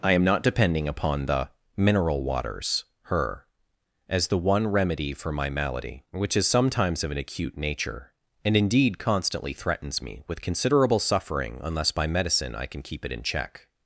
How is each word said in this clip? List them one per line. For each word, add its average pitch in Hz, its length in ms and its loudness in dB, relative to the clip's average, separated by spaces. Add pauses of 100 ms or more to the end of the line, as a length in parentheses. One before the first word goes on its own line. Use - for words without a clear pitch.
"I 95 100 4
am 90 100 6
not 95 200 4
depending 82 440 2
upon 71 380 -2
the 67 240 0 (280)
mineral 92 460 2
waters 62 640 -4 (180)
her 69 420 -2 (640)
as 92 180 0
the 98 100 0
one 98 300 2
remedy 85 460 0
for 80 180 -6
my 71 180 -2
malady, 65 640 -4
which 95 240 -2
is 98 100 4
sometimes 123 580 2
of 78 80 -4
an 71 60 -4
acute - 400 -6
nature, 73 540 -6 (320)
and 107 140 4
indeed 107 420 4
constantly 92 540 -2
threatens - 480 -4
me 57 260 -10
with 85 140 -6
considerable 123 580 2
suffering 69 600 -2
unless 78 300 0
by 78 160 0
medicine 82 480 0
I 64 100 -6
can 71 160 -10
keep 71 240 -10
it 62 60 -6
in 60 120 -8
check. - 440 -8 (180)